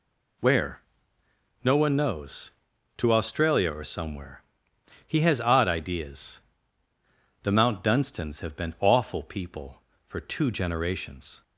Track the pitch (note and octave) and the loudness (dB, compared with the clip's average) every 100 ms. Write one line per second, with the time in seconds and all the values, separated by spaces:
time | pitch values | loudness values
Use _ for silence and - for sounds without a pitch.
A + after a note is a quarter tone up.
0 | _ _ _ _ B2 C3 C#2+ - _ _ | _ _ _ _ 2 2 0 -8 _ _
1 | _ _ _ _ _ _ B2 D3 D3+ C#3+ | _ _ _ _ _ _ 2 4 4 2
2 | D3 D#2 C#2+ - - _ _ _ _ - | 0 -2 -8 -14 -18 _ _ _ _ -2
3 | A#2 A2+ - - D#3+ C3+ F2 D2+ D2+ - | 4 4 2 0 2 4 2 -2 -8 -6
4 | D#2+ D2 C#2 C#2+ _ _ _ _ _ - | -6 -8 -12 -18 _ _ _ _ _ -20
5 | _ D#3 E3 C3 A#2 C3 G2 E2+ D#2+ E2+ | _ 0 2 2 4 4 4 0 -2 -6
6 | D2 C#2+ - - _ _ _ _ _ _ | -6 -12 -14 -16 _ _ _ _ _ _
7 | _ _ _ _ G2+ G#2 A#2+ G2 G#2+ B2 | _ _ _ _ 0 4 2 2 2 2
8 | C3+ - D#2 D2 E2+ - E2 - G2 B2 | 0 -6 -8 -6 -10 -6 -8 0 4 4
9 | A#2 E2+ D2+ G2+ F2 D#2 C#2 - _ _ | 2 -8 -6 -8 -8 -10 -14 -18 _ _
10 | _ F2 - - C#3+ G#2 F2+ E2 E2+ F#2 | _ -10 -8 -4 -2 -2 -4 -2 -2 -4
11 | - C#2 - - _ | -8 -14 -16 -16 _